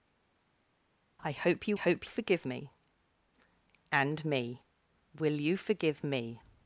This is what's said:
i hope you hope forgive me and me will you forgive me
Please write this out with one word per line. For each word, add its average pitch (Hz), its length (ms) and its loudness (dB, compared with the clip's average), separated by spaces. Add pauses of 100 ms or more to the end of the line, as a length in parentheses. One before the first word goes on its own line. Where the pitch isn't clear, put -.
(1200)
i 151 100 -2
hope - 360 0
you 208 80 2
hope - 360 0
forgive - 420 -2
me 131 280 -6 (1200)
and 147 340 2
me 123 380 -2 (540)
will 151 220 0
you 165 180 2
forgive 160 460 0
me 120 380 -4 (240)